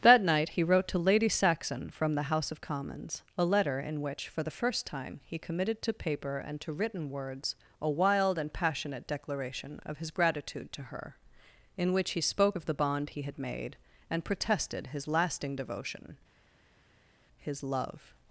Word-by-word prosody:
That 245 -2 +12
night 155 -3 +4
he 175 - +1
wrote 185 +2 +5
to 180 - +1
Lady 210 +5 +6
Saxon 170 -6 +2
from 155 -1 0
the 145 - +1
House 155 +1 0
of 155 - -7
Commons 140 -2 -6 0.2
a 175 - +4
letter 175 -8 +3
in 150 +1 -4
which 145 -1 -4
for 160 - -3
the 160 - -3
first 240 +9 0
time 135 0 -7
he 165 - -5
committed 185 +7 -2
to 225 - +1
paper 140 -6 -3
and 150 +1 -7
to 155 - -5
written 185 -5 -3
words 135 0 -4 0.3
a 155 - 0
wild 190 +3 +4
and 150 0 -3
passionate 145 -6 -1
declaration 140 -1 -5
of 150 0 -7
his 165 -1 -4
gratitude 165 -3 0
to 140 - -8
her, 125 - -11 0.6
in 180 +1 +2
which 190 -1 +2
he 170 - -1
spoke 200 +4 +4
of 175 -4 -6
the 155 - 0
bond 145 0 0
he 145 - -6
had 140 0 -8
made, 130 -2 -5 0.3
and 165 0 -1
protested 205 +1 0
his 145 +1 -6
lasting 155 -3 +1
devotion, 135 -1 -7 1.2
his 140 -1 -6
love. 135 -1 -4
155 Hz, 180 wpm, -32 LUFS, 145-180 Hz, 1.2 s, That